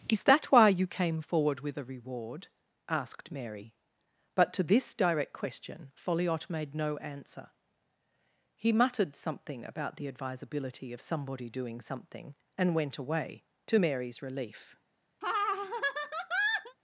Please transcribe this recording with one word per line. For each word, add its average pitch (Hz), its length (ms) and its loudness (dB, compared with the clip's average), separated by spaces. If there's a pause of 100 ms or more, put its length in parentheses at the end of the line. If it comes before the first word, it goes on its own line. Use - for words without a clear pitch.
"Is - 140 2
that - 280 6
why 220 180 10
you 185 180 4
came 165 340 0
forward 147 380 2
with 139 180 -6
a 139 60 -6
reward?" 123 640 -8 (420)
asked 143 420 -4
Mary. 113 440 -8 (580)
But 185 200 6
to 190 100 0
this 175 320 4
direct 165 360 2
question - 640 -8
Folliot 170 560 -2
made 156 240 -4
no 151 240 -2
answer. - 540 -10 (1040)
He 226 160 2
muttered 214 440 4
something 131 480 -6
about - 340 -6
the 143 100 -4
advisability 131 840 -6
of 120 100 -10
somebody 131 480 -4
doing 120 320 -6
something 120 520 -10 (240)
and 180 180 4
went 147 220 0
away, 131 460 -4 (240)
to 220 100 6
Mary's 135 480 2
relief. 131 540 -8 (2000)